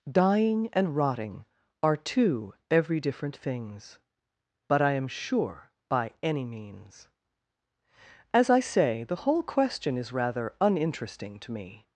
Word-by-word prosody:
Dying 215 +7 +4
and 185 -5 +1
rotting 120 -9 -2 0.4
are 155 0 +5
two 150 - 0 0.2
every 165 0 +4
different 145 -1 -5
things. 115 -6 -9 0.7
But 145 0 +4
I 140 -1 +4
am 135 -1 -2
sure 125 - -3 0.2
by 120 -4 0
any 155 -4 -1
means. 105 - -14 1.3
As 245 +2 +6
I 250 0 +7
say, 120 - +1
the 175 +9 -4
whole 325 +4 +3
question 265 - 0
is 125 -1 -6
rather 120 -3 -3
uninteresting 155 - -1
to 110 - -13
me. 105 0 -11
140 Hz, 130 wpm, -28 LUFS, 115-180 Hz, 1.3 s, I